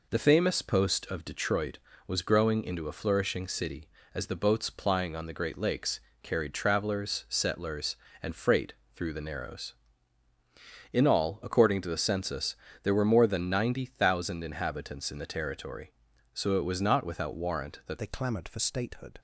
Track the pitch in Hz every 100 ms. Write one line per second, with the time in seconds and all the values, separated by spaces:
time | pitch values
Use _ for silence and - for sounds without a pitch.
0 | _ - 156 156 180 - - 98 98 -
1 | - 95 - - - 95 76 - _ -
2 | - 92 - 107 113 110 - 87 78 -
3 | 107 98 98 90 90 - 82 71 - _
4 | - - 90 92 104 110 - - 101 92
5 | 90 80 80 80 82 - 101 76 - -
6 | _ _ - 85 76 - 104 101 104 101
7 | 101 - - - 95 - 85 76 - -
8 | - - 82 - - 101 - - _ -
9 | 82 76 76 71 64 - - _ _ _
10 | _ _ _ _ _ - - - - 120
11 | 143 95 82 101 - - 110 98 87 82
12 | - 98 - 67 - - - - 101 101
13 | 104 117 113 95 90 95 117 127 127 _
14 | 95 92 87 87 82 76 85 76 - 69
15 | - 73 71 82 76 67 71 60 - _
16 | _ _ _ - 101 98 80 90 101 131
17 | - 85 78 60 87 80 69 - - 78
18 | 110 - 127 104 - 113 - 131 123 -
19 | 67 -